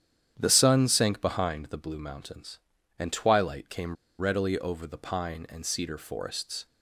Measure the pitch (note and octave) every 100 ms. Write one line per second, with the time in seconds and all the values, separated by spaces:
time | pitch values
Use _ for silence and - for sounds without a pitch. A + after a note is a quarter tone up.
0 | _ _ _ - F2+ - C3 C3 B2+ -
1 | G#2+ G2+ F#2 - F2+ D2+ D2 D#2+ D#2+ D#2
2 | D2 C#2 - - - - _ _ _ _
3 | F2 - A2+ G#2+ F2 C#2+ - - F2 E2+
4 | _ - F#2+ G2 F#2+ F#2+ F2+ E2+ E2 E2+
5 | - G#2 G2+ D#2+ - E2 D#2+ - E2 D#2
6 | - A#1 G1+ - - - - _